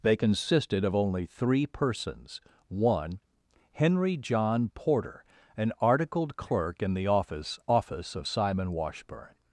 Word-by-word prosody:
They 110 0 +5
consisted 105 - +2
of 100 0 0
only 95 -3 +1
three 130 - +1
persons: 135 -6 -4 0.3
one, 95 -4 0 0.5
Henry 180 +4 +3
John 115 -2 +1
Porter, - - -2 0.3
an 110 +1 0
articled 145 +5 +2
clerk 85 +5 -3
in 95 -2 0
the 95 +1 -2
office 90 -7 0
office - - 0
of - - -5
Simon 95 -3 -1
Washburn. 80 -3 -8
110 Hz, 125 wpm, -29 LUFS, 95-125 Hz, 0.5 s, They